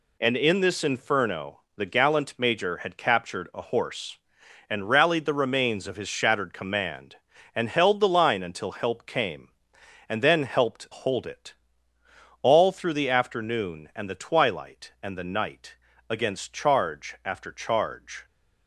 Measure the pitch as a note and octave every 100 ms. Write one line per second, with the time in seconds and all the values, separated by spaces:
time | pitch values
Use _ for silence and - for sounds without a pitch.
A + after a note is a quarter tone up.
0 | _ _ A#2 B2 D3 G3 F#3 F3+ D3+ B2+
1 | - C#3+ A#2 E2 C#2+ - _ - G2 B2
2 | C#3 D#3 C#3 - B2 G#2+ F#2+ E2+ F#2+ -
3 | - A#2 - F#2+ F2 G2 - A2+ D2+ -
4 | - - _ _ - - _ G#2+ G2 C3+
5 | E3+ E3 D3+ C#3+ C3 C3+ B2 G#2 F#2+ F#2+
6 | F#2+ - A#2 G#2+ F2+ - F#2+ G2+ F2+ C2+
7 | C2+ - _ - - A2+ A2+ E3 F#3 G#3
8 | G3+ F3 D#3 G2+ F2+ F2 G2 - A#2+ A#2
9 | - C3+ G2+ D2 - _ _ _ - -
10 | _ A2 C3+ E3 C3 - A2+ _ - -
11 | C3 B2+ F2 - - _ _ _ _ _
12 | _ - _ _ B2 D#3 F#3+ - F3 D3
13 | C3+ B2+ B2 A#2+ A2 A#2 F#2+ D#2+ D2+ -
14 | G2+ F#2+ - D#3+ C3+ E2+ C2+ - - _
15 | G2+ F2+ F2+ G#2 F#2 - - - _ _
16 | _ A2+ A2+ F#2+ - - D3 C3+ F2 D2
17 | - - G2 F#2 - - - A2+ E2 B1
18 | - - - _ _ _